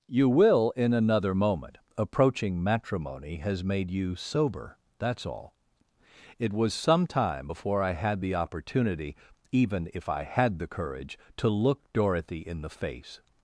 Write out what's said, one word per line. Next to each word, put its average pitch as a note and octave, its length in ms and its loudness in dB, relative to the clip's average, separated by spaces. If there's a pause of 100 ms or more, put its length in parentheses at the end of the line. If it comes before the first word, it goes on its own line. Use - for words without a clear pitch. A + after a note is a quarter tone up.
"You C3+ 220 4
will C3 460 6
in A#2+ 180 2
another A2 420 4
moment. F#2+ 420 0 (200)
Approaching G#2+ 640 2
matrimony E2 760 -2
has F2+ 260 -2
made F#2+ 280 -2
you F#2 240 -2
sober, F#2+ 600 -4 (220)
that's A#2+ 260 -4
all." A1 280 -10 (840)
It A2+ 140 0
was G#2+ 200 2
some E3 340 2
time D2+ 400 -2
before G2 380 -2
I F#2 100 0
had G2 300 -2
the F#2+ 140 -2
opportunity, F2 800 -2 (360)
even G2+ 420 2
if F2 140 -6
I D2+ 160 -2
had G#2+ 360 0
the E2 80 -6
courage, C#2 500 -8 (200)
to A#2 120 0
look A2 320 0 (120)
Dorothy F2+ 460 0
in E2 220 -8
the D2+ 80 -8
face. - 520 -10 (220)